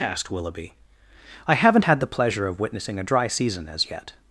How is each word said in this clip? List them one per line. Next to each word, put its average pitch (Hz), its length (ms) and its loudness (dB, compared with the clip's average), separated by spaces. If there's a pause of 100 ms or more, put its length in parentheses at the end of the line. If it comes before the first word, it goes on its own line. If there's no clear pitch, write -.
asked 98 300 -6
Willoughby. 85 420 -8 (720)
"I 160 60 4
haven't 220 320 6
had 156 180 4
the 131 80 0
pleasure 113 400 0
of 90 120 -4
witnessing 104 400 -4
a 95 40 -4
dry 123 240 0
season 98 400 -2
as 78 220 -4
yet." - 240 -12 (180)